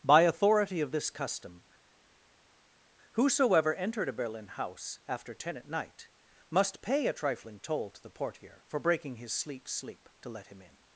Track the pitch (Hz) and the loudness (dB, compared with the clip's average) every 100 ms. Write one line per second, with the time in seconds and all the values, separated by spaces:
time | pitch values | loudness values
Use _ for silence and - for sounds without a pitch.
0 | 139 156 170 - 202 214 202 180 139 147 | 8 8 8 6 4 4 2 -2 -2 -2
1 | - - 135 - 92 87 _ _ _ _ | -4 -4 -6 -6 -10 -18 _ _ _ _
2 | _ _ _ _ _ _ _ _ _ _ | _ _ _ _ _ _ _ _ _ _
3 | - - 269 - 254 180 151 156 196 233 | -4 2 2 4 6 6 4 0 -2 -2
4 | 151 113 117 110 107 - 104 92 - - | -2 -2 -4 -4 -10 -6 -6 -6 -12 -12
5 | - 123 - 113 170 139 143 156 117 - | -6 -6 -6 -10 -8 -8 -6 -6 -6 -14
6 | - _ _ _ _ 175 196 - - 285 | -20 _ _ _ _ 0 0 -4 -2 0
7 | 240 - 143 120 113 107 - 151 104 - | 0 0 -2 -4 -8 -14 -4 -4 -4 -10
8 | - - 135 - 98 - _ 151 143 170 | -20 -6 -6 -6 -20 -20 _ -2 0 0
9 | 147 117 117 - 151 131 - - 127 95 | -2 -10 -8 -6 -6 -10 -10 -10 -10 -14
10 | - _ 127 110 95 98 90 73 _ | -20 _ -12 -12 -14 -20 -20 -20 _